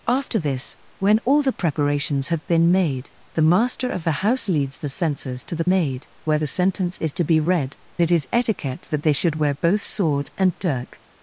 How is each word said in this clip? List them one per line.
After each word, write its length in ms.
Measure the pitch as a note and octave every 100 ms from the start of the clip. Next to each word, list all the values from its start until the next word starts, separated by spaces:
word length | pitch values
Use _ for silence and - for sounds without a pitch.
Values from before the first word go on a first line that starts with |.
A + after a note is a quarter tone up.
| -
After 320 | C4 C4+ G3
this, 380 | D3 C3 - - - -
when 220 | G3 G#3+
all 160 | - D4
the 120 | C4+
preparations 760 | - E3+ - C#3+ D3 - C#3 C3+
have 160 | D#3+ -
been 240 | E3 E3+
made, 400 | F#3 E3+ C3 - - -
the 80 | -
master 480 | D#3 F#3 B3 - B3+
of 140 | F#3
the 180 | E3 C#3+
house 280 | G3+ B3+ -
leads 300 | D#3+ C#3 -
the 100 | C#3+
censors 540 | - D#3+ C#3 C3 B2+
to 100 | -
the 140 | D#3 E3
made 400 | F#3+ D3+ B2+ - -
where 140 | - D3+
the 80 | D3+
sentence 500 | - F#3 - F3+ -
is 140 | D#3+
to 100 | -
be 160 | D#3+ D#3+
read; 380 | D3+ F3+ C3+ - - -
it 100 | E3+
is 160 | E3+ -
etiquette 520 | A#3+ A#3+ - C3+ B2+ -
that 120 | D3
they 120 | D#3
should 220 | C#3+ E3 D3+
wear 180 | D3
both 280 | C#3 E3+ G#3
sword 480 | - - E3 C#3+ C3+ -
and 240 | F#3+ -
dirk. 400 | F3+ B2+ B2+ - _ _